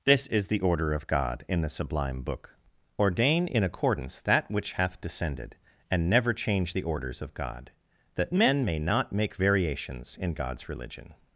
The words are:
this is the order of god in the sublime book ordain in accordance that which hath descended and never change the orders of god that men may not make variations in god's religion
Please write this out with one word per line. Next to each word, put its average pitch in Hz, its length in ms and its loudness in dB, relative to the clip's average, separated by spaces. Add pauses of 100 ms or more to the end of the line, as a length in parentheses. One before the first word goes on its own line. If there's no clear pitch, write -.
this 139 240 6
is 107 200 2
the 107 140 0
order 80 320 2
of 73 120 -2
god 64 420 0
in 87 140 2
the 78 80 0
sublime 69 540 -2
book - 320 -8 (420)
ordain 123 500 2
in 107 160 2
accordance 87 560 -2
that 123 300 0
which 101 240 -2
hath 92 260 -2
descended 67 580 -4 (340)
and 85 180 2
never 117 240 4
change 98 400 0
the 92 120 -2
orders 64 380 -4
of 71 120 -10
god 62 380 -8 (440)
that - 160 0
men 180 340 4
may 85 140 2
not 87 340 0
make 104 240 0
variations 85 800 0
in 87 200 -2
god's 64 340 -6
religion 62 460 -10 (200)